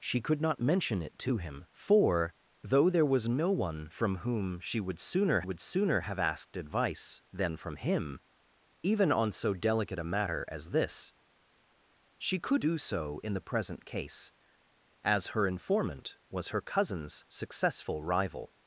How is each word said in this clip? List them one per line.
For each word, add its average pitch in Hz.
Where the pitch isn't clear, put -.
She -
could 147
not 156
mention 120
it -
to 127
him; 76
for, 92
though 139
there 170
was 131
no 151
one 80
from 98
whom 98
she 113
would 92
sooner 175
would 90
sooner 175
have 90
asked 80
advice 90
than 90
from 76
him, 104
even 202
on 110
so 104
delicate 107
a 85
matter 92
as 78
this, -
she -
could 262
do 160
so 76
in 104
the 95
present 101
case, -
as 104
her 104
informant 92
was 90
her 107
cousin's 90
successful -
rival. 87